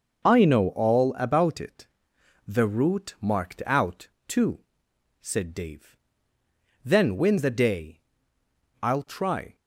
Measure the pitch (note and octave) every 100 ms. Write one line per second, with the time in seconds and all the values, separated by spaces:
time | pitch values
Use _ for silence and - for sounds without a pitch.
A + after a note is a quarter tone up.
0 | _ _ F#3+ B3 F3 B2 F#2 - A2 A#2+
1 | C3 B2+ B2 D3+ F3 - - - - _
2 | _ _ _ _ - G#2 A2 G#2+ D3+ F#3+
3 | - - G#2 G#2 F2 - - C#3 F#2+ -
4 | - _ - - G#3 - _ _ _ _
5 | _ _ - G#2+ F2 E2+ E2 D2 _ _
6 | _ _ _ _ _ _ _ _ B2 G3
7 | D#3 F#2+ F3+ G3+ C3+ A2+ A#2+ F2+ D#2 -
8 | _ _ _ _ _ _ _ _ A#2 C#3
9 | - - F#3+ C3 - _